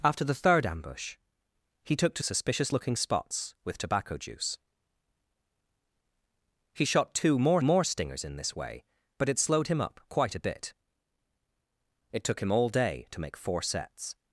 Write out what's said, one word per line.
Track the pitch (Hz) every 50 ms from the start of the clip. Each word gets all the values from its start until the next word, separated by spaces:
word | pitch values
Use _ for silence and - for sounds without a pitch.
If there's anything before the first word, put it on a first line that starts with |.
| -
After | 151 151 - 156
the | 139 139
third | - - 185 175 160 127
ambush, | 92 82 82 73 67 65 - - - - _ _ _ _ _ _ _ _ _ _ _ _ _ _
he | - 156
took | - 175 165 -
to | -
suspicious | 147 - - - - - 123 - 143 -
looking | 139 127 - - 120
spots | - - _ - 85 - _ - - - - - _ _
with | 92 85
tobacco | - - 82 101 101 - - 80
juice. | 73 - - 110 - - - - _ _ _ _ _ _ _ _ _ _ _ _ _ _ _ _ _ _ _ _ _ _ _ _ _ _ _ _ _ _ _ _ _ _ _ _ _ _ _ _ _ _ _
He | _ - 156
shot | - - - - - _
two | - - 165 147 127
more | 123 151 180 175
more | 135 143 170 190
stingers | 165 - - - 82 69 65 - -
in | 76 71
this | 71 67 - -
way, | - 69 60 57 - _ _ _ _ _ _ _
but | _ 139 127
it | 135 -
slowed | - - 156 156 151
him | - 170 151
up | 104 - _ - _ _
quite | - 151 135 107 -
a | 87
bit. | - 98 - - - - - _ _ _ _ _ _ _ _ _ _ _ _ _ _ _ _ _ _ _ _ _ _ _ _ _ _ _
It | - 110 -
took | - 113 -
him | 104 98
all | 101 113 120 117
day | 107 127 127 101 71 62 - _
to | - -
make | 78 73 -
four | - - - 90 82 -
sets. | - - 87 - - _ - - - - _ _ _